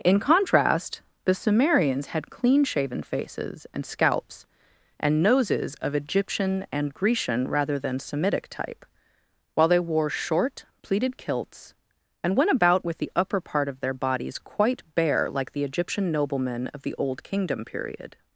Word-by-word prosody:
In 190 +3 +6
contrast, 330 - +3 0.2
the 185 - +4
Sumerians 190 - +3
had 160 - -5
clean 260 +4 +4
shaven 135 - -1
faces - - -6
and - - -6
scalps, - - 0 0.5
and 150 +1 +2
noses 220 - +3
of - - -3
Egyptian 190 +5 0
and 145 0 -2
Grecian 140 - 0
rather 145 0 0
than 130 -1 -3
Semitic 150 +8 -2
type, 470 - -8 0.7
while 160 +1 +5
they 175 +1 +5
wore 160 -3 0
short, 175 - -1 0.2
pleated 255 +6 -1
kilts, - - -6 0.5
and - - +1
went - - +4
about 180 - +5
with 170 -1 -4
the - - -5
upper 190 +2 +1
part 145 -5 -1
of 135 -1 -9
their 130 -1 -2
bodies 130 -1 -3
quite 235 +5 0
bare 165 -3 +2
like 135 -1 -4
the 145 - -3
Egyptian 175 +6 -1
noblemen 130 -5 -1
of 145 - -13
the - - -5
Old 130 -2 -3
Kingdom 185 - -3
period. - - -9
160 Hz, 155 wpm, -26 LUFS, 140-200 Hz, 0.7 s, In